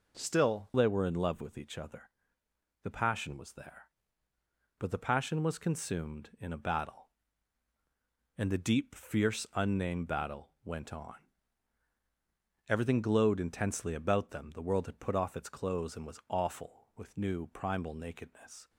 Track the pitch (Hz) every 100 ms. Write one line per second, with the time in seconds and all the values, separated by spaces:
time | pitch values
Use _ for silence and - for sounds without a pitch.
0 | _ - - 165 131 107 101 127 117 101
1 | 92 85 90 82 73 - 71 - 78 -
2 | - _ _ _ _ _ _ _ - -
3 | 117 113 - 69 - - - - - _
4 | _ _ _ _ _ _ _ _ 95 -
5 | - 131 - 160 160 160 175 156 - 90
6 | 78 76 76 - 90 80 90 80 73 -
7 | - _ _ _ _ _ _ _ _ _
8 | _ _ _ - 98 95 90 120 - -
9 | - 107 107 107 - - 98 98 90 87
10 | 82 76 73 71 - _ 85 80 76 82
11 | 76 - _ _ _ _ _ _ _ _
12 | _ _ _ _ _ _ - 107 120 127
13 | 107 110 110 98 87 - 101 - 85 78
14 | 82 101 - 78 71 80 85 95 87 -
15 | - 98 92 - - - 95 90 82 -
16 | 78 - _ 92 87 - - - _ -
17 | - - 98 90 82 - 95 95 80 78
18 | 85 - - - - - -